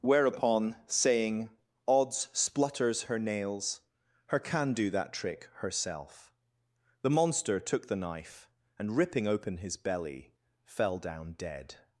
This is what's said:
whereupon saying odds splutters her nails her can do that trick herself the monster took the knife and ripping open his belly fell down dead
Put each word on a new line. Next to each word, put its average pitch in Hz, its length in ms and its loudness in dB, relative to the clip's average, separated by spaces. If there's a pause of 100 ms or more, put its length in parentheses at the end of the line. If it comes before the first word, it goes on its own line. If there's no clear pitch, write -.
whereupon 123 760 4 (100)
saying 113 640 2 (360)
odds 131 460 2
splutters 135 680 0
her 113 160 -2
nails 101 640 -4 (460)
her 143 120 0
can 143 340 0
do 110 160 2
that 92 240 -2
trick - 440 -6
herself - 760 -6 (720)
the 131 60 2
monster 156 500 2
took - 280 -2
the 107 80 0
knife 85 540 -8 (300)
and 107 180 -2
ripping 139 300 2
open 104 300 0
his 92 200 -8
belly 80 560 -6 (320)
fell 98 320 -2
down 82 360 -8
dead 73 480 -10 (180)